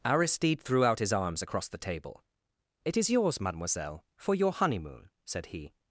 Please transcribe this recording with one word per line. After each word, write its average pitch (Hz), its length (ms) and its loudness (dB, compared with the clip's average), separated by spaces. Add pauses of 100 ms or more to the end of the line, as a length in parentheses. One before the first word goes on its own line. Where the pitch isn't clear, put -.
Aristide 160 580 2
threw 127 220 4
out 117 160 4
his 107 140 2
arms 90 300 0
across 95 240 -4
the - 100 -12
table. 80 460 -8 (600)
"It 165 140 -2
is 226 140 2
yours, 220 280 2
mademoiselle, 85 640 -4 (140)
for - 160 0
your 190 180 2
honeymoon," 90 600 -2 (140)
said - 220 -6
he. 76 260 -10 (160)